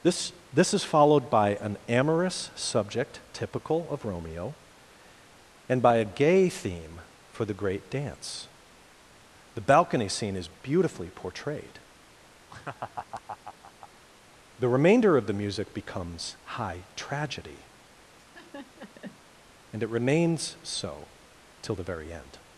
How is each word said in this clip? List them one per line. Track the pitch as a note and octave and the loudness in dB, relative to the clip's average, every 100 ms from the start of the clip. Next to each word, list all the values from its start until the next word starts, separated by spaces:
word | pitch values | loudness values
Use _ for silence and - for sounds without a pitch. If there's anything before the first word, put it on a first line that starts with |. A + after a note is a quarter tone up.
This | E3 - - - - | 2 2 -8 -12 -2
this | B2+ F#3 | 2 2
is | G3+ | 2
followed | - D#3 D3 D3+ C3 | 2 6 8 6 6
by | A2+ G#2 G2+ | 4 4 2
an | G#2+ G2+ - | -4 -6 0
amorous | A#2+ D3 D#3+ F#3 - - | 2 2 2 0 -4 -10
subject | - - A#2+ G2+ A2 - - - | -8 -2 -2 0 -4 -6 -10 -18
typical | - G#2+ A#2+ - D#3 E3 | -10 -6 -6 -2 -2 -2
of | C#3+ | -8
Romeo, | A2 F2 E2 E2 G2+ D3+ - - - - - - - - - - - | -6 -6 -8 -8 -10 -10 -20 -20 -20 -20 -20 -20 -20 -20 -20 -20 -2
and | B2+ | 4
by | A#2+ A#2 | 6 6
a | |
gay | G#2+ F#2 C#3+ F#3 F3+ | 2 2 4 6 4
theme | - G2+ F2 D#2+ E2+ - - - | 0 -8 -8 -12 -16 -18 -20 -20
for | - | -6
the | G#2+ | -4
great | F#2+ G2+ G2+ - | -2 -4 -4 -6
dance. | C3+ C#3 C2+ - - - - - - - - - - - - - | -6 -6 -10 -12 -14 -16 -20 -20 -20 -20 -20 -20 -20 -20 -20 -14
The | - | -6
Balcony | G2+ C#3+ F3 D3 G2 | 4 6 6 0 -2
scene | - A2 | -4 -4
is | F#2+ E2+ | -6 -8
beautifully | - C3 E3 - - F2 | -12 -2 0 0 -2 -12
portrayed. | - F#2 - - D3 - - - - - - - - - - - - A#2+ - - A2 - G#2+ G#2 - - - - - - - - - - - | -10 -12 -8 -8 -8 -12 -20 -20 -20 -20 -20 -20 -20 -20 -16 -14 -12 -12 -12 -14 -16 -14 -16 -16 -20 -20 -20 -20 -20 -20 -20 -20 -20 -20 -2
The | B2 | 2
remainder | B2+ E3 A#3+ A3 C#3+ | 6 6 8 6 4
of | G#2 | 2
the | |
music | G2+ G2+ G2 F#2+ | -4 -4 -4 -6
becomes | A2 - G2+ F2 E2+ - - | -8 -8 -8 -8 -10 -12 -14
high | - - G#2 F2 F2+ - | -14 -8 -8 -8 -12 -14
tragedy, | - C#3+ D3 - D2+ C#2 - - - - - - - - - C#4+ - - A3 - - - - - - - - | -8 -6 -6 -8 -12 -18 -20 -20 -20 -20 -20 -20 -20 -20 -18 -18 -18 -18 -20 -16 -18 -18 -20 -20 -20 -20 -14
and | A2 | -6
it | A2+ | -2
remains | A#2 B2 D#3 E3+ E3 - - | 0 4 4 4 0 -4 -12
so | - - F2+ D2 D2 - - - - - | -10 -6 -6 -10 -14 -20 -20 -20 -20 -16
till | - | -8
the | G2 | -6
very | F2 E2+ D#2+ | -6 -8 -10
end. | E2 C2+ - - | -14 -16 -20 -20